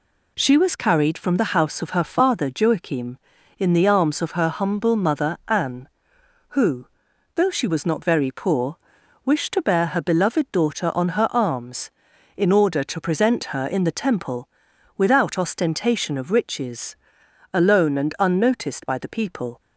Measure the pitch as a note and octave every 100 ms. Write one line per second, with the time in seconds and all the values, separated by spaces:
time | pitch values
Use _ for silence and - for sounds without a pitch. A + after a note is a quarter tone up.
0 | _ _ _ - - C#4+ F4+ - A3 D#3+
1 | D3+ E3 F#3 F3+ G3+ F#3 D#3 - D#3+ F3+
2 | E3 - G#3 A3+ C#3 - A3 G#3+ - B2+
3 | A#2+ B2+ _ _ _ _ F#3 E3+ G3 G3+
4 | D#3+ - D#3+ F3 E3 - G3 G#3 A3+ A3+
5 | F3 D3 D3+ E3+ - A3 C3+ B2 C3 _
6 | _ _ _ _ _ - G#3 B2+ - _
7 | _ _ _ - F#4+ - G#3 D#3+ E3+ D#3
8 | - D#3+ C3+ - G3 C#3 B2+ E3 _ _
9 | _ _ - D4+ - - A#3+ F3 E3 F3
10 | D#3+ E3 G3+ D#4+ C#4 F#3 D3+ - E3+ -
11 | F3 F3 A3 - G3 B2+ A#2+ B2 - _
12 | _ _ _ - F#3+ G3+ G3+ D#3+ C#3 D#3+
13 | - D#3 G#3+ A#3+ - C3+ C3+ G3 E3+ -
14 | C4+ G#3 - B2 - _ _ _ _ -
15 | G3 C4 F#3+ - F3 - E3 D#3 A#3+ A#3
16 | - C#3 C3 A3+ - - B2+ A#2 - -
17 | _ _ _ _ _ F#3 F3+ G#3 D#3 C#3
18 | D3 - F#3+ F3+ A#3+ B3+ D3 - - C3
19 | - - G#3 - B2 A#2+ _